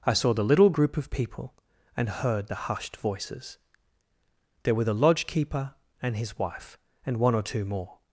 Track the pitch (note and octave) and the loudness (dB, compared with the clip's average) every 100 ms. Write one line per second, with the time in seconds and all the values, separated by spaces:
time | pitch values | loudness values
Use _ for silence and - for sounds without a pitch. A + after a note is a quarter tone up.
0 | - A2+ B2+ A2 G#2+ D3+ G3 D#3 D3 - | 0 2 2 2 4 6 6 6 0 0
1 | - - A#2+ - B2+ _ _ _ _ - | -4 -4 -4 -6 -12 _ _ _ _ -4
2 | A#2 - C3 G#2+ G2+ - - G2+ - - | -2 0 0 0 -4 -8 -6 -6 -6 -4
3 | G#2+ F#2+ - - - - _ _ _ _ | -4 -4 -8 -10 -12 -20 _ _ _ _
4 | _ _ _ _ _ _ - A2+ A2+ G#2+ | _ _ _ _ _ _ 0 2 2 4
5 | D3+ E3 - D#3+ C#3+ C#3+ C3+ _ _ _ | 4 4 0 -4 -2 -4 -6 _ _ _
6 | B2 A2 A2 - F#2 - - - _ _ | -6 -4 -6 -4 -4 -4 -16 -20 _ _
7 | - A2+ B2 A2 G#2 A2+ G2 G2+ F2+ - | -6 2 2 2 -2 -6 -4 -6 -8 -16
8 | _ | _